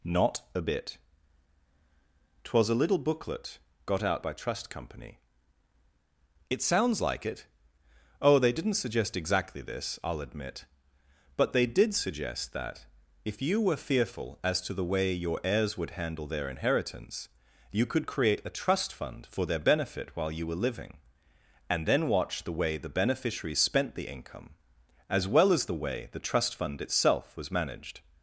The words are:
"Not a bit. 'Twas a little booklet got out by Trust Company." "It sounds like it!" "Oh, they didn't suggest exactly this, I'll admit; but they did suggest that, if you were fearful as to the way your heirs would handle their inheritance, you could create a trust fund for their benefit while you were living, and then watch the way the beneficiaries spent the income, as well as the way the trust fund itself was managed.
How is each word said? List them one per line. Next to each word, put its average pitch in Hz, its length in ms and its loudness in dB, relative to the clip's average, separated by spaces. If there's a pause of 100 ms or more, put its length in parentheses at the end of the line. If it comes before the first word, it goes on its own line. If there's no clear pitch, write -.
"Not 87 380 2 (140)
a 92 60 2
bit. 80 360 -2 (1500)
'Twas 110 260 4
a 117 60 4
little 143 220 4
booklet - 600 -4 (260)
got 98 160 2
out 92 240 0
by 78 100 -2
Trust - 380 -6
Company." 58 480 -12 (1300)
"It 127 140 0
sounds 220 380 4
like 71 260 0
it!" - 200 -6 (720)
"Oh, 143 180 8
they 123 140 6
didn't 180 220 0
suggest 110 420 0
exactly 90 440 0
this, 62 440 -8
I'll 82 160 -2
admit; 67 440 -10 (680)
but 135 180 2
they 123 140 6
did 196 280 4
suggest 73 580 -4
that, 62 340 -8 (380)
if 110 180 -4
you 190 180 2
were 180 160 2
fearful 95 680 0
as 92 200 0
to - 100 -8
the 92 120 -2
way 95 280 2
your 85 300 -2
heirs 104 340 0
would 82 140 -4
handle 80 360 -6
their 73 220 -4
inheritance, 67 800 -4 (440)
you 110 120 2
could 147 220 0
create 110 380 2
a 92 60 -4
trust - 420 0
fund 58 340 -10
for 90 200 -2
their 80 120 0
benefit 139 560 0
while 80 160 -2
you 80 160 -4
were 82 80 -2
living, 101 420 -4 (720)
and 82 180 0
then 143 220 2
watch - 360 0
the 87 80 -4
way 80 240 0
the 76 120 -8
beneficiaries 98 720 -2
spent 135 340 0
the 76 140 -6
income, - 420 -14 (580)
as 95 180 2
well 165 260 6
as 147 120 2
the 92 100 -2
way 67 380 -4
the 82 60 -6
trust - 360 -2
fund 73 260 -4
itself - 560 0
was 76 140 -8
managed. 71 500 -4 (220)